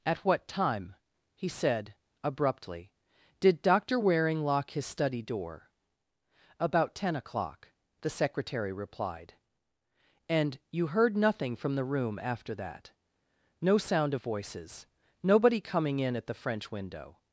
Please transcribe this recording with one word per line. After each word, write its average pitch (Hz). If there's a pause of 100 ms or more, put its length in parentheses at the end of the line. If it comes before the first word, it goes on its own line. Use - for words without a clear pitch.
"At -
what 180
time," 110 (400)
he -
said, 113 (300)
abruptly, 110 (480)
"did 185
Doctor 208
Waring 160
lock 143
his 147
study 131
door?" 92 (880)
"About 165
ten 180
o'clock," 101 (320)
the 160
secretary 127
replied. 92 (920)
"And 151 (140)
you 170
heard 208
nothing 208
from 139
the 131
room 127
after 113
that? 92 (680)
No 190
sound 151
of 131
voices? 101 (340)
Nobody 214
coming 156
in 127
at 113
the 117
French 113
window?" 87 (160)